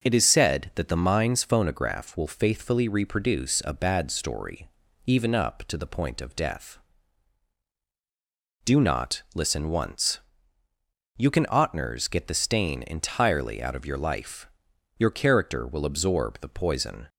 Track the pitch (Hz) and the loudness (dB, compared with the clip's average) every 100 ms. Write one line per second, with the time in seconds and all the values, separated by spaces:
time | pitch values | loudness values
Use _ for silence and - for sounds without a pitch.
0 | 127 117 - 160 107 71 - - 80 85 | 4 4 6 6 6 2 -2 -6 0 2
1 | 90 104 113 123 - 117 87 71 58 50 | 4 4 2 0 2 2 2 0 -4 -4
2 | - - 76 - 107 110 - 123 117 101 | -8 -6 -6 0 0 0 0 0 2 0
3 | 101 107 117 78 65 - - 71 90 92 | 0 0 0 -2 -2 -2 -4 -2 0 0
4 | 69 - 76 53 50 50 - _ _ _ | 0 -6 -6 -6 -8 -12 -18 _ _ _
5 | - 127 113 117 65 - - 78 76 - | 0 2 2 0 0 -4 -8 -8 -6 -4
6 | 76 58 64 - 73 - - - _ _ | -6 -6 -10 -4 -4 -6 -14 -20 _ _
7 | _ _ _ _ _ _ _ _ _ _ | _ _ _ _ _ _ _ _ _ _
8 | _ _ _ _ _ _ - 139 107 64 | _ _ _ _ _ _ 4 4 6 2
9 | 62 - - 87 78 76 78 82 50 - | -2 -8 -6 -4 -2 0 0 -2 -2 -2
10 | - - _ _ _ _ _ _ _ _ | -4 -4 _ _ _ _ _ _ _ _
11 | _ - 131 165 - 139 156 80 60 60 | _ 0 2 2 2 2 2 -2 -6 -6
12 | - - - 80 - 110 87 78 - 78 | -4 -4 -2 -4 0 0 0 -4 -6 -6
13 | - - 117 76 58 53 60 67 69 69 | -4 0 2 2 -2 -6 -6 -6 -6 -4
14 | 80 58 - - - _ _ _ _ _ | -4 -4 -8 -16 -20 _ _ _ _ _
15 | 113 - 139 123 - 64 60 73 73 71 | 0 2 4 4 2 -6 -6 -4 -2 0
16 | 92 87 55 - - - 87 67 55 50 | 2 2 0 -6 -12 -4 -2 -2 -4 -8
17 | 78 | -16